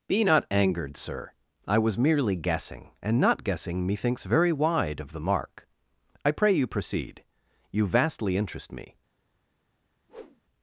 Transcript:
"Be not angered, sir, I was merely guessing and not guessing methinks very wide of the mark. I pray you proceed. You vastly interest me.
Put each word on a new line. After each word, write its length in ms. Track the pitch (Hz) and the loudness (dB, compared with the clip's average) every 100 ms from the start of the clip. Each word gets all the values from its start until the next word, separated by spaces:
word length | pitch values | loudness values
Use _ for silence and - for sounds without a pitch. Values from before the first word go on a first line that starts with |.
| - | 0
"Be 160 | 202 | 2
not 220 | 196 156 - | 4 4 4
angered, 460 | 101 98 85 71 69 | 2 2 2 -6 -6
sir, 340 | - 67 - _ _ _ - | -6 -8 -10 _ _ _ 0
I 100 | 107 | 2
was 200 | 110 101 | 2 2
merely 380 | 143 151 117 | 2 2 0
guessing 560 | 92 82 82 - 62 - _ | 0 0 -2 -4 -12 -16 _
and 180 | 104 117 | 0 2
not 240 | 196 - | 2 0
guessing 420 | - 85 - 90 | -2 -2 -2 -2
methinks 380 | 90 104 123 123 | -2 0 -2 -2
very 280 | 95 135 175 | 0 2 2
wide 480 | 147 156 165 82 78 | 0 0 0 -2 -4
of 120 | 67 | -8
the 80 | 80 | -6
mark. 480 | 82 95 - - _ _ _ _ _ _ | 0 0 -2 -16 _ _ _ _ _ _
I 60 | 147 | -2
pray 200 | 151 214 | 2 2
you 160 | 175 127 | 4 2
proceed. 560 | 104 - 90 60 - _ _ _ _ _ | -2 -2 -4 -4 -12 _ _ _ _ _
You 160 | 104 101 | 0 2
vastly 500 | 92 151 - 101 92 | 2 2 0 0 0
interest 360 | 104 - - | -2 -6 -10
me. 240 | 64 - _ _ _ _ _ _ _ _ _ _ _ _ - - _ _ _ | -12 -14 _ _ _ _ _ _ _ _ _ _ _ _ -20 -20 _ _ _